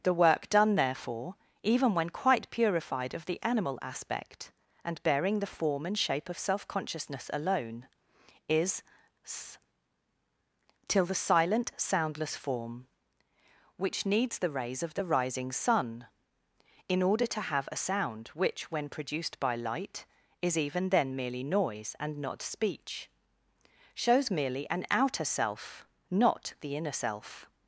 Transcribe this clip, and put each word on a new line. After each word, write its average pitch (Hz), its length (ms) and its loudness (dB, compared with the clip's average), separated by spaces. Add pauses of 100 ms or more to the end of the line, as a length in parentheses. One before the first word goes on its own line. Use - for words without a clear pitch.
The 180 100 2
work 170 360 6
done, 214 260 6
therefore, 131 600 0 (280)
even 233 300 4
when 170 160 2
quite - 400 2
purified 160 640 0
of 165 120 -8
the - 180 -4
animal 196 380 0
aspect, - 680 -8 (320)
and 165 200 -6
bearing 170 360 2
the 196 140 -4
form 147 320 0
and 202 120 -2
shape 151 300 -2
of 175 120 -8
self - 280 -2
consciousness - 640 -6
alone, 139 560 -2 (640)
is 160 320 2 (420)
s - 360 -14 (1300)
till 190 180 4
the 175 160 -4
silent 185 560 4
soundless 156 580 -2
form, 120 520 -6 (920)
which - 300 -2
needs 226 320 2
the 180 100 2
rays 131 320 -2
of 165 140 -6
the - 100 0
rising 131 460 0
sun 123 560 0 (840)
in 185 140 4
order 214 240 2
to 214 140 -4
have 151 300 -2
a - 60 -6
sound 131 520 -4
which, - 420 -2
when 147 180 -2
produced 151 500 -6
by 123 160 2
light, 120 500 -4 (360)
is 175 160 0
even 165 320 0
then 139 260 4
merely 123 280 -4
noise 139 560 -2
and 151 180 -4
not 143 240 -6
speech, - 680 -6 (840)
shows 247 380 4
merely 139 400 -2
an 180 180 -2
outer 233 360 2
self, - 600 -2 (240)
not 202 520 2
the 139 140 -6
inner 151 220 -4
self. - 540 -6 (200)